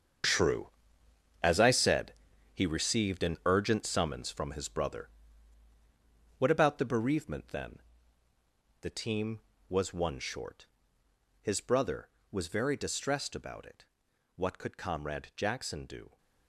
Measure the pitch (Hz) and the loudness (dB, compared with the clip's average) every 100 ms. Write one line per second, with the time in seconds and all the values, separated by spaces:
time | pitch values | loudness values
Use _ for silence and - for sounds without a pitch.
0 | _ _ - - 82 58 50 _ _ _ | _ _ 0 4 4 2 -6 _ _ _
1 | - _ _ _ 85 85 120 - - 71 | -20 _ _ _ 2 6 6 6 4 2
2 | - - _ _ _ - 92 78 - 117 | -2 -18 _ _ _ -2 0 0 0 0
3 | 101 92 87 82 87 98 104 107 - - | 0 0 -2 0 4 4 4 0 2 0
4 | 85 64 - - 73 73 71 - 69 53 | 0 -2 -8 -6 -6 -6 -6 -2 -4 -4
5 | - - - - - - - _ _ _ | -14 -20 -20 -20 -20 -20 -20 _ _ _
6 | _ _ _ _ 131 160 151 - 127 117 | _ _ _ _ 4 6 4 4 0 2
7 | 120 151 - 71 - 73 60 - _ _ | 2 0 -2 -10 -6 -8 -8 -14 _ _
8 | _ _ _ _ _ _ _ _ 90 - | _ _ _ _ _ _ _ _ -10 -6
9 | 117 107 107 113 _ _ _ 92 95 87 | -4 -2 -2 -6 _ _ _ 0 0 -2
10 | 85 65 - - 50 - - _ _ _ | -2 -2 -8 -8 -10 -14 -20 _ _ _
11 | _ _ _ _ - 98 - 127 107 64 | _ _ _ _ -2 -2 2 0 2 -6
12 | - _ _ 101 82 104 135 139 - - | -10 _ _ -4 -2 -2 0 -2 -4 -4
13 | - 139 - - 67 55 - - - _ | -2 -2 -4 -8 -10 -12 -16 -20 -20 _
14 | _ _ _ - 90 - - - 95 78 | _ _ _ -2 -2 -2 -10 -6 -4 -2
15 | 73 73 - - 101 117 - 80 67 62 | -2 -6 -8 -2 -2 -2 -6 -8 -10 -14
16 | 50 _ _ _ | -16 _ _ _